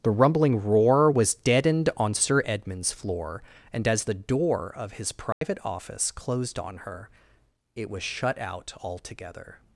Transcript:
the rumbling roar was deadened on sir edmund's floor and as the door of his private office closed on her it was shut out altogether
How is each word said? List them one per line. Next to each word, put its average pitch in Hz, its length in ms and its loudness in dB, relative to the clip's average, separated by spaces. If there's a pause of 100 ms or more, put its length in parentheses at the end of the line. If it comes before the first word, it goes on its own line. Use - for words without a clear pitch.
the 117 80 4
rumbling 135 520 4
roar 120 480 6
was 120 260 2
deadened 151 600 4
on 107 160 0
sir 139 320 2
edmund's 95 480 -4
floor 87 500 -6 (300)
and 113 120 -2
as 113 200 2
the 110 100 -2
door 107 640 0
of 107 180 -8
his - 180 -6
private - 540 -6
office - 460 -6
closed 123 480 -4
on 95 200 -10
her 98 300 -14 (640)
it 110 140 -8
was 95 140 -8
shut - 340 -4
out 90 440 -10
altogether - 760 -12 (180)